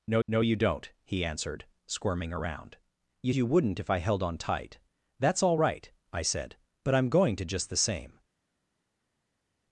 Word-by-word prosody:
"No 110 Hz, +1 st, +3 dB
no, 110 Hz, +1 st, +2 dB
you 115 Hz, 0 st, +4 dB
don't," 110 Hz, -1 st, 0 dB
he 90 Hz, -3 st, -2 dB
answered, 80 Hz, -2 st, -5 dB, 0.2 s
squirming 85 Hz, -2 st, -3 dB
around. 90 Hz, -, -7 dB, 0.5 s
"You 125 Hz, -, +2 dB
you 130 Hz, -2 st, +2 dB
wouldn't 120 Hz, -, +3 dB
if -, -, -8 dB
I 95 Hz, -2 st, +3 dB
held 100 Hz, +2 st, 0 dB
on 85 Hz, -2 st, -3 dB
tight." -, -, -5 dB, 0.4 s
"That's 180 Hz, +8 st, +3 dB
all 175 Hz, -3 st, +5 dB
right," 155 Hz, -1 st, +1 dB, 0.2 s
I -, -, -4 dB
said, -, -, -1 dB, 0.3 s
"but 135 Hz, -, +2 dB
I'm 130 Hz, -2 st, +3 dB
going 165 Hz, -, +5 dB
to, 95 Hz, 0 st, -6 dB
just -, -, -3 dB
the -, -, -6 dB
same. -, -, +1 dB
110 Hz, 175 wpm, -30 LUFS, 90-135 Hz, 0.5 s, all